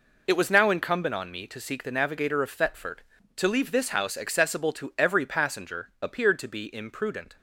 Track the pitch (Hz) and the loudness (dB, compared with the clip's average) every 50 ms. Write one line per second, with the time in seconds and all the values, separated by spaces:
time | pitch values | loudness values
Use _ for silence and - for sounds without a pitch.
0 | _ _ _ _ _ - 185 165 175 - 165 202 214 214 190 165 - - 175 180 | _ _ _ _ _ 0 2 2 4 6 6 6 6 6 4 2 0 0 -2 0
1 | 170 151 113 95 92 90 87 90 101 - - 127 - - 139 127 - 135 123 131 | 0 -2 -2 -2 -4 -6 -8 -10 -12 -10 -12 -12 -6 -6 -6 -6 -6 -4 0 0
2 | 139 143 156 143 147 143 147 143 139 127 - - 165 151 - - - 85 - - | 0 0 0 -2 -2 0 0 0 -2 -2 0 0 0 0 0 -8 -12 -12 -12 -12
3 | - _ _ _ _ _ _ - - 185 220 262 277 151 175 254 254 - - 107 | -20 _ _ _ _ _ _ 0 0 2 2 2 0 2 0 0 0 0 -2 -2
4 | 98 98 - - - - - - 160 151 - 160 147 156 143 - 143 - _ - | -2 -2 -4 -6 -6 -2 2 2 2 2 2 -2 -2 -2 -2 -2 -10 -6 _ 2
5 | 143 175 190 190 135 - - 165 151 139 - 107 90 - 87 87 87 _ _ _ | 2 4 4 2 0 2 0 0 0 0 -2 -8 -10 -10 -10 -10 -10 _ _ _
6 | - - - - 240 208 185 - - 120 - 110 104 - - 110 107 110 - - | -6 -6 -4 2 4 4 4 2 -4 -8 -8 -8 -8 -8 -8 -10 -10 -10 -6 -4
7 | 214 214 180 92 85 - - _ | -4 -4 -4 -8 -12 -12 -20 _